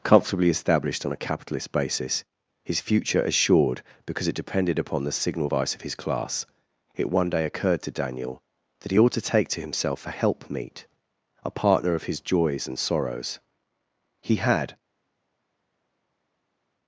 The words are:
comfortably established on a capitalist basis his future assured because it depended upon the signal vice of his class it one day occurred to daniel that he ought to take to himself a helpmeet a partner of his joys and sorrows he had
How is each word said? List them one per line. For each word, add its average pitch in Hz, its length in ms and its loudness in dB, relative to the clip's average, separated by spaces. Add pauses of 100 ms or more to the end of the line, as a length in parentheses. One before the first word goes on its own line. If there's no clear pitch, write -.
comfortably 90 460 6
established 78 560 0
on 71 60 -2
a - 160 -6
capitalist 73 440 -6
basis 69 520 -2 (400)
his 85 180 -4
future - 400 0
assured 73 600 4 (240)
because 87 220 -4
it 82 80 -2
depended 87 440 -2
upon 73 240 -4
the 71 80 -2
signal 76 380 -2
vice 69 280 -2
of - 60 -14
his 73 140 -8
class - 520 -6 (480)
it - 160 -4
one 90 200 2
day 82 140 0
occurred 87 380 0
to - 80 -6
daniel 64 480 -6 (420)
that 90 120 -6
he 101 80 6
ought 117 140 6
to 113 80 -2
take - 280 0
to - 120 -6
himself 76 440 -4
a 82 60 -8
helpmeet - 760 -4 (580)
a - 80 -4
partner 90 440 2
of 82 80 -2
his 82 180 -6
joys 80 460 0
and 65 100 -6
sorrows 62 640 -4 (840)
he 113 160 2
had 92 400 0 (2000)